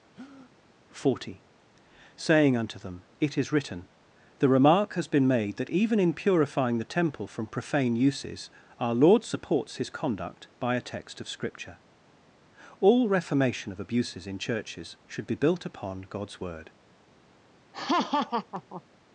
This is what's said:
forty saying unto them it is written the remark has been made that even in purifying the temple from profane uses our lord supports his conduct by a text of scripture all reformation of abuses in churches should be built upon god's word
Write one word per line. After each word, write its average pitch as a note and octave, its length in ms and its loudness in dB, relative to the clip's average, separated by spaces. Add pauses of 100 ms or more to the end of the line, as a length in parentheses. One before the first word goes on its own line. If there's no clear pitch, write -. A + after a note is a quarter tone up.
(920)
forty A2 520 -4 (720)
saying D3 400 4
unto G#2+ 220 -4
them F2+ 260 -12 (160)
it D3 180 -2
is C3 140 -2
written G#2 360 -4 (520)
the C#3 80 6
remark D3+ 460 6
has E3+ 120 -2
been C3+ 200 4
made A2 300 0
that - 140 -6
even G#3 300 2
in E3+ 120 4
purifying C#3+ 640 2
the A2 60 -2
temple D#3+ 420 -2
from G#2+ 200 -8
profane B2 480 -2
uses A#2+ 560 -2 (280)
our A#2+ 160 -2
lord E3+ 300 6
supports - 520 -4
his - 140 -6
conduct F#2+ 580 -6 (100)
by B2 160 -2
a A#2+ 60 -2
text - 400 -12
of - 80 -12
scripture - 500 -10 (1000)
all A#3 280 6
reformation C#3 640 0
of F#2+ 80 -12
abuses G#2+ 460 -2
in G2 120 -8
churches - 580 -8 (100)
should - 200 -10
be A2+ 100 -2
built E3+ 280 0
upon F#2+ 380 -10
god's G2+ 400 -10
word E2 320 -10 (2500)